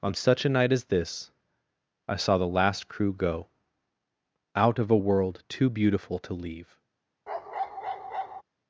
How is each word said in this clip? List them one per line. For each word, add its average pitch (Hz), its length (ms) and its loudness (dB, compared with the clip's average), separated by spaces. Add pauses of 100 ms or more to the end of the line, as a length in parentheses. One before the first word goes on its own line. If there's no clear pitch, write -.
On 98 120 -2
such - 300 2
a 147 40 2
night 127 220 2
as 127 140 0
this - 460 -2 (760)
I 101 80 -4
saw 95 240 2
the 90 80 0
last 92 400 0
crew 101 260 -2
go 85 340 -2 (1080)
Out 113 240 4
of 107 100 -2
a 110 80 6
world 98 540 2
too 131 200 0
beautiful 104 500 0
to - 140 -10
leave. 85 460 -12 (1900)